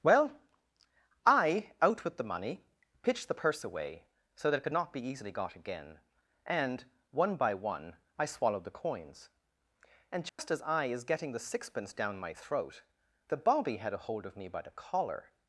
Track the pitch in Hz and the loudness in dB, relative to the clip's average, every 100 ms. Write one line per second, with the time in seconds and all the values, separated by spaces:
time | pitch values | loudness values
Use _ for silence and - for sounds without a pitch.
0 | 151 247 302 - _ _ _ _ _ _ | 10 8 8 -2 _ _ _ _ _ _
1 | _ _ - 269 160 190 - _ 170 220 | _ _ 6 6 6 2 -2 _ 4 4
2 | 170 - 113 87 101 185 _ _ _ _ | -4 -4 -6 -4 -4 -8 _ _ _ _
3 | - 214 - - 160 147 107 85 73 80 | 0 0 -4 0 0 0 -6 -4 -6 -8
4 | _ _ _ - 151 143 160 165 165 139 | _ _ _ -2 0 0 0 -2 -2 -6
5 | 123 135 104 95 92 90 101 87 73 78 | -6 -6 -8 -4 -6 -6 -8 -8 -10 -18
6 | _ _ _ _ - 170 131 127 - _ | _ _ _ _ -4 0 0 -4 -10 _
7 | _ 127 190 180 120 98 104 80 80 - | _ 0 0 2 0 0 -4 -6 -10 -18
8 | _ - 151 - 120 101 90 - 170 113 | _ -6 -6 2 0 0 -6 -6 -6 -6
9 | 76 71 - _ _ _ _ _ _ _ | -10 -18 -20 _ _ _ _ _ _ _
10 | _ 180 165 - - 156 - 160 131 120 | _ -6 -6 -12 -4 -4 0 0 0 -2
11 | 123 160 151 117 - - - - 101 - | -2 -2 -2 -6 -6 -6 -6 -8 -8 -4
12 | 104 98 87 - - 143 73 - _ _ | -4 -4 -8 -10 -4 -4 -4 -12 _ _
13 | _ _ _ 143 - 302 202 110 107 98 | _ _ _ 2 4 4 2 -4 -4 -6
14 | - 110 95 101 92 87 - - - 185 | -4 -6 -8 -12 -8 -8 -10 -16 -4 -2
15 | 139 - - _ | -2 -6 -10 _